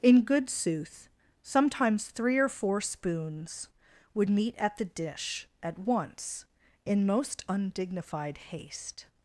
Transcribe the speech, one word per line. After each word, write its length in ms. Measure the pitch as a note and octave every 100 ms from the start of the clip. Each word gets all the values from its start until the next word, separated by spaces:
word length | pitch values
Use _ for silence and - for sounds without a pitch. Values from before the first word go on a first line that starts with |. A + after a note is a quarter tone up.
In 220 | B3 B3
good 260 | A3+ C#4+ C4+
sooth, 600 | - F3+ D#3+ D3 - - _ _ _
sometimes 640 | - C4+ C#4+ - A3+ G#3+
three 320 | - - A#3 C4
or 100 | C4+
four 340 | - G3 G3+
spoons, 840 | - - F3+ E3 D#3+ D#3 D#3+ - - _ _ - _
would 160 | G#3+ G3
meet 260 | G3+ A3 -
at 180 | G#3 -
the 80 |
dish 640 | F#3+ - E3 C#3 - - - _
at 160 | E3+ E3
once 680 | F#3+ A#3 D3 - - - - _ _ _
in 220 | - G3+ G3
most 380 | G#3 C#4+ - -
undignified 920 | G3 F#3+ F#3 F#3 F3+ - D#3 D3 C#3+
haste. 680 | - D#3+ C#3+ - - - - _